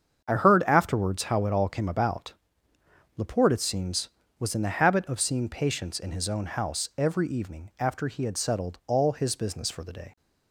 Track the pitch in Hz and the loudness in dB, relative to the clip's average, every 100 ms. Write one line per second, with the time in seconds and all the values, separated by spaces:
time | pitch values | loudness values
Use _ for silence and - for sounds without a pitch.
0 | _ _ - 113 196 196 - 151 - 117 | _ _ -2 6 8 8 6 4 4 0
1 | 95 92 - 110 101 101 98 - 101 87 | 0 -2 0 0 2 2 0 0 -2 0
2 | 117 - - - _ _ _ _ _ _ | -2 -2 -12 -20 _ _ _ _ _ _
3 | _ - 107 - 240 117 - 95 90 90 | _ -8 -4 2 2 2 -2 -4 -4 -4
4 | - _ _ _ 117 110 101 - 160 190 | -6 _ _ _ -4 -2 -2 4 4 4
5 | - 127 - 127 117 - 147 - 90 - | -2 -4 -2 -2 -4 -2 -2 -2 -6 -8
6 | 87 87 90 107 95 - 92 - - - | -6 -6 -4 -4 -4 -4 -4 -4 -6 -2
7 | 151 175 170 127 95 80 90 - 127 - | 0 0 -2 -2 -6 -10 -14 -2 -2 -2
8 | 143 - 120 95 - 107 90 - - 127 | -6 -2 -4 -2 -2 -2 -2 -8 0 2
9 | 147 139 131 - 110 - - - 85 90 | 2 0 -4 -2 -6 -4 -8 -8 -12 -12
10 | 87 _ _ _ _ | -14 _ _ _ _